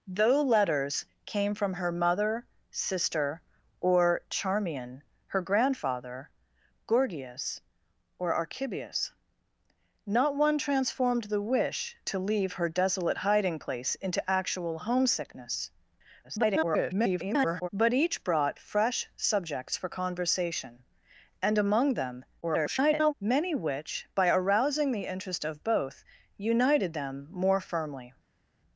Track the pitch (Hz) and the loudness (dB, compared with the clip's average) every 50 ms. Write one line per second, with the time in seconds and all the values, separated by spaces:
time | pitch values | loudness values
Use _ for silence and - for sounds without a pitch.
0 | _ 196 180 185 214 233 269 294 294 262 233 214 208 180 151 139 135 143 - - | _ -6 0 2 4 6 6 4 4 4 4 4 4 4 2 0 0 -2 -4 -6
1 | - _ _ _ _ - - 208 202 202 208 - 202 190 180 170 180 175 170 175 | -6 _ _ _ _ -4 -2 0 0 0 0 0 -2 -2 -2 -2 -2 -2 0 2
2 | 175 175 180 196 208 214 220 240 240 _ _ _ _ _ - - - - 190 175 | 2 2 2 2 0 0 -2 -4 -6 _ _ _ _ _ -8 -6 -4 -2 -2 -2
3 | - - - 160 147 143 156 170 _ _ _ _ _ _ _ _ - 180 180 180 | -2 -2 0 0 0 -2 -2 -6 _ _ _ _ _ _ _ _ 2 4 4 6
4 | 175 175 175 - - _ - - - 190 190 214 208 175 151 131 123 123 127 139 | 6 4 2 0 -2 _ -6 -4 -2 0 0 0 0 -2 -2 -4 -6 -8 -10 -14
5 | _ _ _ _ _ _ - 190 175 175 196 214 247 277 269 - - 135 127 123 | _ _ _ _ _ _ -4 -4 0 2 2 2 4 2 0 0 -2 -2 -2 -2
6 | 123 123 123 131 143 - _ _ _ _ _ _ _ _ _ _ _ - 220 247 | -4 -8 -10 -10 -10 -14 _ _ _ _ _ _ _ _ _ _ _ 0 2 2
7 | 269 226 180 143 131 123 123 127 - - - - _ _ _ _ _ _ _ _ | 2 0 -2 -6 -8 -8 -10 -8 -8 -8 -8 -10 _ _ _ _ _ _ _ _
8 | _ _ _ _ 180 175 - - 165 - - - 269 254 202 147 120 98 - - | _ _ _ _ -2 0 0 0 -2 -4 -4 -6 -6 -4 -4 -6 -8 -6 -6 -6
9 | - - _ _ _ _ _ _ _ _ _ _ _ _ _ _ _ _ _ _ | -6 -6 _ _ _ _ _ _ _ _ _ _ _ _ _ _ _ _ _ _
10 | _ 202 202 233 269 302 285 285 294 302 302 294 - 277 277 269 262 - - - | _ -2 0 2 2 2 2 4 4 4 4 2 0 0 0 0 0 -2 -2 0
11 | 254 247 247 240 214 202 208 202 202 220 262 247 175 139 - - - - - _ | 0 2 2 0 0 -2 -2 -2 0 0 2 2 2 0 -2 -4 -8 -8 -10 _
12 | _ - - 190 185 196 214 208 190 185 - - 175 165 165 180 185 190 - 190 | _ -6 -4 -2 -2 0 0 0 0 -2 0 -2 -2 0 2 2 2 2 2 0
13 | 175 165 - - - 196 208 214 196 180 165 151 - - 131 120 127 - - - | 0 0 0 0 2 2 4 4 2 2 -2 -2 -4 -6 -6 -4 -4 -4 -6 -4
14 | - 185 180 196 - - 190 190 185 - - 185 175 170 160 160 165 214 247 254 | -4 -2 -2 -2 -2 0 0 0 0 -2 -4 -4 -4 -4 -4 -4 -2 0 2 2
15 | 262 240 - - 135 - - 135 123 - - - - - _ _ _ _ _ _ | 2 2 0 -2 -6 -10 -12 -16 -10 -8 -8 -8 -8 -10 _ _ _ _ _ _
16 | _ - - - _ - - 208 233 220 196 302 320 170 160 202 143 135 180 196 | _ -20 -20 -20 _ -10 -4 0 0 2 2 2 2 2 2 2 0 0 0 0
17 | 226 202 180 175 190 190 226 269 269 - 170 165 180 180 - 196 226 233 240 262 | 0 0 0 -2 -2 -2 0 0 2 0 0 -2 -6 -6 0 2 2 2 2 2
18 | 311 349 - - _ 190 170 156 143 143 - - - - - 208 214 247 247 - | 0 0 -4 -4 _ 0 2 2 2 0 -2 -6 -18 -4 -2 0 0 0 -2 -4
19 | - - _ - - - 220 202 175 160 147 127 131 - - - - 175 - 185 | -8 -10 _ -6 -2 0 0 0 -2 -2 -6 -6 -6 -6 -6 -6 -6 -6 -4 -4
20 | 185 180 180 180 180 170 - - 175 170 165 - - 123 120 123 _ _ _ _ | -4 -4 -2 -2 -2 -2 0 -2 -2 -2 -4 -6 -10 -10 -16 -20 _ _ _ _
21 | _ _ - - - _ _ _ - 214 214 214 202 202 208 226 277 294 240 170 | _ _ -20 -20 -20 _ _ _ 0 2 2 2 2 4 4 4 4 2 2 0
22 | 135 127 123 123 - _ _ _ - 170 160 160 151 - - - 277 311 - - | -2 -4 -6 -10 -14 _ _ _ -4 0 0 0 0 0 0 2 2 2 4 4
23 | 302 302 285 _ 196 214 247 285 339 370 330 220 165 156 135 139 160 - - - | 2 0 0 _ 0 2 2 2 2 0 -2 -2 0 -2 -2 -2 -6 -8 -10 -10
24 | - _ _ - 185 180 160 185 185 190 196 214 254 294 277 294 294 277 247 208 | -12 _ _ 2 4 4 4 4 4 2 2 2 2 0 0 0 0 0 0 -2
25 | 190 - 185 190 - 196 180 - - 156 151 151 _ 220 226 190 139 135 - - | -2 -4 -6 -6 -6 -6 -6 -4 -4 -6 -6 -4 _ 0 0 0 0 -2 -6 -14
26 | _ _ - - _ _ _ - 196 220 226 233 247 269 302 277 202 170 151 156 | _ _ -20 -20 _ _ _ -4 -2 0 2 4 4 4 4 2 2 0 -2 -4
27 | 143 135 135 139 143 151 180 180 185 190 190 190 190 - 180 165 156 151 143 131 | -4 -4 -6 -8 -10 -10 -4 0 2 2 2 2 0 -2 -4 -2 -2 -4 -6 -10
28 | 123 123 - _ _ _ _ _ _ _ _ _ _ _ _ | -12 -14 -18 _ _ _ _ _ _ _ _ _ _ _ _